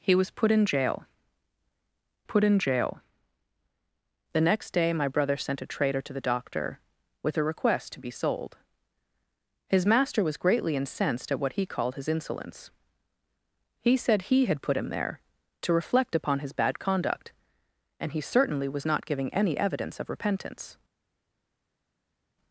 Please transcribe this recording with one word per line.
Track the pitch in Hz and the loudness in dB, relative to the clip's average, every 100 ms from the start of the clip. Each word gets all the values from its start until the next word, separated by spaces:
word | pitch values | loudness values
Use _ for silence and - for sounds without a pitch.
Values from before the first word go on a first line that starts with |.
He | - | 4
was | 185 185 | 4 2
put | - 214 | 0 2
in | 220 | 4
jail | 202 139 127 - - _ _ _ _ _ _ _ _ _ _ _ | 4 2 0 -2 -8 _ _ _ _ _ _ _ _ _ _ _
put | - 208 | 0 2
in | 208 202 | 4 4
jail. | 143 127 110 - _ _ _ _ _ _ _ _ _ _ _ _ _ | 2 0 -2 -4 _ _ _ _ _ _ _ _ _ _ _ _ _
The | 160 | 2
next | 160 214 - | 2 2 0
day | 175 165 | 0 2
my | 165 139 | 0 0
brother | 143 143 143 | 0 0 -2
sent | - 139 | -2 -6
a | 123 | -6
trader | - 139 135 | -2 0 0
to | - | -4
the | 135 127 | -6 -2
doctor, | 123 - 78 - - _ _ _ _ | -2 -2 -6 -6 -8 _ _ _ _
with | 147 156 | -2 0
a | |
request | 151 160 240 139 - | -2 0 0 0 -4
to | - | -10
be | 123 | -10
sold. | - 156 113 - - _ _ _ _ _ _ _ _ _ _ _ | -4 -4 -2 -8 -14 _ _ _ _ _ _ _ _ _ _ _
His | 190 | 2
master | 180 233 269 - | 4 4 2 0
was | 170 147 | 0 2
greatly | 175 240 165 | 2 2 0
incensed | 143 135 - 185 123 - | -2 -4 -2 0 0 -2
at | 139 | -2
what | 135 | -2
he | - 190 | -2 -4
called | - 120 | -2 -2
his | 135 139 | -2 -2
insolence. | 160 - 113 - - - _ _ _ _ _ _ _ _ _ _ _ | -2 -4 -8 -8 -14 -20 _ _ _ _ _ _ _ _ _ _ _
He | 240 254 | 2 2
said | - 208 | 2 0
he | - 262 233 | 2 2 2
had | 147 | 0
put | - 139 | 0 -2
him | - | -2
there, | 85 - - _ _ _ _ | -4 -6 -8 _ _ _ _
to | - | 0
reflect | 170 - 247 254 | 0 4 2 2
upon | - - 139 | -2 0 -2
his | 139 | -2
bad | - 117 - | 0 -2 0
conduct, | - 190 - - - _ _ _ _ _ _ _ | -2 0 -2 -4 -8 _ _ _ _ _ _ _
and | 143 | -6
he | 151 | -6
certainly | - 240 277 147 139 | 0 2 2 0 -2
was | 143 | -2
not | 160 156 | -2 -2
giving | - 135 135 | -2 -2 0
any | - 185 | 0 0
evidence | - 196 156 82 - | 0 -2 -2 -6 -6
of | - | -8
repentance. | 135 208 196 - - - - _ _ _ _ _ _ _ _ _ _ _ _ _ _ _ _ _ | -4 -2 -2 -6 -12 -16 -20 _ _ _ _ _ _ _ _ _ _ _ _ _ _ _ _ _